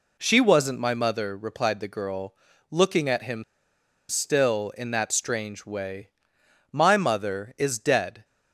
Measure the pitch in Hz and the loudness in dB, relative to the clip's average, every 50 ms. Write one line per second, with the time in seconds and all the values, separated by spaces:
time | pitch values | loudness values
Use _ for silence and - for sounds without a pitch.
0 | _ _ _ _ - - 226 240 262 208 175 151 135 135 127 117 120 120 120 117 | _ _ _ _ 0 4 4 6 8 8 6 6 6 0 -6 -2 -2 -2 0 0
1 | 120 113 107 113 104 101 98 98 107 110 _ - 127 110 107 101 104 101 - 107 | 0 0 0 -2 -6 -6 -8 -8 -10 -12 _ -2 -2 -2 0 -2 -8 -8 -6 -6
2 | 98 98 95 95 95 98 _ _ _ _ _ _ _ _ 156 165 190 190 - 175 | -6 -4 -6 -6 -8 -10 _ _ _ _ _ _ _ _ 2 2 2 2 2 -2
3 | 147 139 123 - 113 127 120 113 113 _ _ _ _ _ _ _ _ _ _ _ | 0 0 -2 -4 -4 -8 -10 -10 -10 _ _ _ _ _ _ _ _ _ _ _
4 | _ - - - - - 151 139 135 123 113 104 104 101 - - 123 120 117 113 | _ -8 -6 -6 -2 0 2 4 4 2 2 0 -4 -6 -8 -8 -6 -4 -2 -2
5 | 110 - - - - - 123 110 107 104 104 - - 104 104 101 98 95 95 98 | -2 0 -2 -4 -2 -2 -4 -4 -4 -8 -12 -14 -12 -10 -8 -6 -6 -6 -8 -12
6 | 98 _ _ _ _ _ _ _ _ _ _ _ _ _ - 139 160 180 208 208 | -14 _ _ _ _ _ _ _ _ _ _ _ _ _ -2 2 4 4 4 4
7 | 175 127 113 104 101 104 95 98 104 117 - - 143 139 123 110 _ 147 135 113 | 2 0 0 0 -2 -4 -4 -6 -8 -12 -6 -4 -2 -2 -2 -2 _ 2 2 2
8 | 92 90 - - _ _ _ _ _ _ | 2 -2 -10 -18 _ _ _ _ _ _